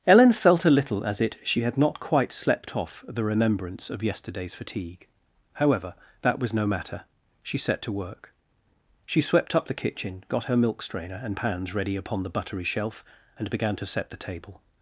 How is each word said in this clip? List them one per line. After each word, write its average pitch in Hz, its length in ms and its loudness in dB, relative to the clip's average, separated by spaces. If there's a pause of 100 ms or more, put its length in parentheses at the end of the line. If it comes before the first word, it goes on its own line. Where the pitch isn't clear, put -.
Ellen 240 240 10
felt 175 340 4
a 165 60 8
little 135 320 2
as 104 180 -2
it 113 220 0
she - 180 0
had 120 160 -2
not 147 220 2
quite - 320 0
slept - 440 -2
off 92 320 -6
the 113 160 -4
remembrance 107 680 0
of 135 100 -6
yesterday's 92 540 -6
fatigue; 90 520 -10 (460)
however, 98 400 0 (300)
that - 160 2
was 113 160 -2
no 107 100 2
matter, 95 380 -4 (400)
she - 160 -6
set - 240 -2
to 117 100 -6
work. 98 400 -10 (720)
She - 140 2
swept - 340 2
up - 120 0
the - 160 -8
kitchen, 95 480 -6
got - 160 -2
her 123 100 0
milk 120 260 2
strainer 92 400 -8
and 104 160 -6
pans 92 380 -4
ready 98 220 -2
upon 95 260 -4
the 92 80 -4
buttery 92 340 -6
shelf, 107 400 -4 (360)
and 107 100 -4
began 110 240 -2
to 95 120 -6
set - 240 -6
the 95 60 -12
table. 92 460 -12 (200)